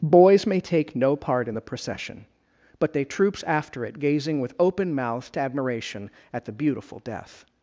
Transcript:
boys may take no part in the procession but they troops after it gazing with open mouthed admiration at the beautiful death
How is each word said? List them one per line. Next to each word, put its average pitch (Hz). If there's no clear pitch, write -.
boys 180
may 190
take 165
no 131
part 127
in 110
the 113
procession -
but 156
they 139
troops 196
after 151
it 110
gazing 147
with 123
open 180
mouthed 123
admiration 127
at 120
the 113
beautiful 120
death -